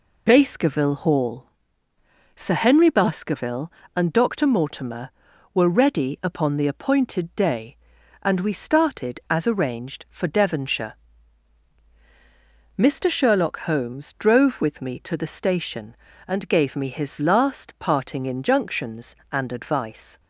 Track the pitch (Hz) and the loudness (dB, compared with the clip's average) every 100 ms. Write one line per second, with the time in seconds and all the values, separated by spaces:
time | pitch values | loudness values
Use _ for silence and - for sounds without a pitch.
0 | _ _ - 254 269 - 165 151 143 143 | _ _ 4 6 4 0 -2 0 0 0
1 | 170 143 120 120 _ _ _ _ _ _ | 0 2 0 -6 _ _ _ _ _ _
2 | _ _ _ - - 165 233 294 339 - | _ _ _ -14 -4 0 4 6 6 4
3 | 170 - - 143 123 120 156 _ - - | 2 -2 -8 -6 -4 -6 -8 _ -8 -2
4 | 175 226 247 - 294 226 147 - 123 117 | 2 2 2 2 2 2 0 -4 -8 -8
5 | 127 _ _ _ _ 185 175 180 277 - | -12 _ _ _ _ 0 2 4 2 2
6 | 131 151 175 - 151 143 143 - - 277 | -4 -4 -8 -2 -2 0 -2 -2 0 0
7 | 254 - 170 - 190 117 113 _ _ _ | 0 -4 -6 -2 0 -2 -8 _ _ _
8 | _ _ 196 185 202 196 - 311 320 - | _ _ -2 0 -2 -4 0 2 2 -2
9 | 123 123 _ 165 233 202 139 117 123 - | -10 -10 _ -2 0 0 -2 -4 -10 -14
10 | - - 165 208 202 151 135 - 110 - | -18 -6 -2 2 2 0 -4 -6 -6 -12
11 | _ _ _ _ _ _ _ _ _ _ | _ _ _ _ _ _ _ _ _ _
12 | _ _ _ _ _ _ _ - 262 - | _ _ _ _ _ _ _ 2 2 2
13 | 359 - 247 202 170 - - 151 120 131 | -2 2 2 4 2 -2 -2 -2 -2 -8
14 | - - 214 240 277 - 233 - 131 123 | -12 -2 4 6 4 2 -4 -2 -8 -8
15 | - 165 160 - 196 180 - 117 107 - | -6 -6 -6 -4 -2 -2 -4 -10 -12 -20
16 | - - - 190 - 175 139 143 135 147 | -20 -20 -6 -6 0 2 2 -2 -6 -4
17 | 143 - 151 208 277 - - - - 143 | -8 -2 2 4 2 -2 -14 -8 0 0
18 | - 139 131 127 135 277 196 - 123 113 | 0 -6 -4 -2 0 0 0 -6 -6 -10
19 | - - _ 139 131 123 - 147 113 - | -14 -16 _ -6 -4 -8 -2 -4 -4 -12
20 | - - | -18 -18